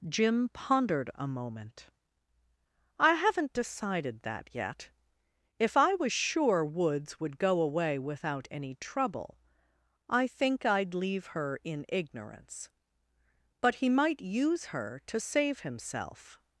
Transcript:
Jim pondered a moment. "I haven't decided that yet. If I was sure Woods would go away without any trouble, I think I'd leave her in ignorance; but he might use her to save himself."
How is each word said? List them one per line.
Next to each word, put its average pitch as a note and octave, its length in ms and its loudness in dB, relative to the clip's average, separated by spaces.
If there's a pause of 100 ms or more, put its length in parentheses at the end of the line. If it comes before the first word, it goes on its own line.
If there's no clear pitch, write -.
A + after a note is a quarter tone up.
Jim A3+ 420 2
pondered G3 640 2
a C#3 140 -6
moment. A#2+ 640 -8 (1040)
"I D#4+ 160 6
haven't E4+ 400 2
decided F3 720 -4
that A2 280 -6
yet. A2 380 -6 (720)
If A3+ 180 2
I D#4+ 160 6
was F4 180 0
sure G#3 540 2
Woods D3+ 540 -2
would D3 180 -4
go F#3 240 2
away D3+ 380 0
without C#3 500 -4
any C#3 260 -8
trouble, F#3 600 -4 (720)
I B3+ 160 2
think C4 400 0
I'd G3 300 2
leave F#3+ 420 -2
her C#3 260 -2
in D3+ 240 -6
ignorance; A2+ 840 -6 (880)
but A#3+ 140 4
he B3+ 140 2
might C#4+ 320 4
use B3+ 520 0
her A#2 320 -6
to - 140 -4
save C#4+ 400 0
himself." - 840 -8 (200)